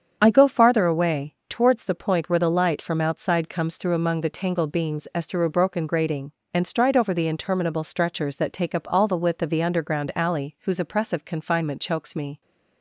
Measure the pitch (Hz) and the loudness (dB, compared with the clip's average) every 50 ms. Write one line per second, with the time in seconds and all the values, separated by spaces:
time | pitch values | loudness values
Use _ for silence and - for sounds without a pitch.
0 | _ _ _ _ 214 226 214 269 285 269 - - 226 240 247 226 185 170 160 160 | _ _ _ _ 4 6 8 8 6 6 6 4 4 6 6 4 2 2 2 2
1 | 175 170 156 143 139 151 _ _ _ _ - - 233 247 254 233 - - 175 _ | 2 0 0 -2 -4 -8 _ _ _ _ -2 2 4 4 4 2 -2 -4 -4 _
2 | - - 185 170 156 - 175 170 175 165 170 175 180 175 160 - - - 165 160 | 0 0 0 0 0 0 0 2 2 2 2 2 2 0 0 -4 -4 -4 -2 0
3 | 160 160 165 - - - 175 170 160 _ - 175 160 165 - - - 180 175 165 | 0 -2 -2 -2 -2 0 0 0 0 _ -4 -4 -2 -2 -4 -4 -2 -2 0 0
4 | 165 165 165 165 156 156 - - - 185 180 170 160 151 160 170 165 156 151 151 | 0 0 0 0 -2 -4 -4 -2 -4 -2 0 0 -2 0 -2 -2 -2 -2 -4 -6
5 | - - - 170 156 - - 175 170 160 156 175 180 190 - 175 160 147 165 160 | -8 -6 -6 -6 -6 -4 -2 0 0 0 2 2 0 2 0 -4 -4 -2 0 0
6 | 160 156 151 139 135 139 _ _ _ _ - 175 180 - - 233 240 269 262 262 | 0 0 -2 -4 -6 -10 _ _ _ _ -2 -2 -2 0 0 2 2 4 4 2
7 | 220 - 180 170 160 160 156 - - - 190 185 170 170 156 160 156 - - - | 2 2 -2 -2 -2 -2 -4 -4 -4 -2 -2 0 0 -2 -2 -4 -6 -4 -2 -2
8 | 170 170 - - 156 143 139 - 170 - - - 180 165 - 165 _ - - 185 | -2 -2 -2 -4 -6 -6 -2 -2 -4 -4 -2 -4 -4 -4 -4 -6 _ 0 2 2
9 | 208 202 190 165 175 170 165 - 160 147 165 156 165 175 175 170 156 - 156 147 | 2 2 0 0 0 0 0 0 -2 -2 0 0 0 0 0 -2 -2 -2 -4 -4
10 | 147 143 - 175 165 170 175 147 139 151 _ _ _ - 180 - 165 _ - 208 | -4 -4 -4 -2 -2 -2 -2 -2 -4 -8 _ _ _ -4 -2 -2 -4 _ -2 -4
11 | 220 - - 147 _ - 175 156 - - 170 165 160 151 139 - - - 170 160 | -2 -2 -4 -6 _ -6 -8 -8 -2 -2 0 0 0 -2 -4 -4 -4 -4 -4 -4
12 | - - - 156 147 139 147 _ _ _ _ _ _ _ _ _ | -4 -6 -6 -6 -6 -6 -10 _ _ _ _ _ _ _ _ _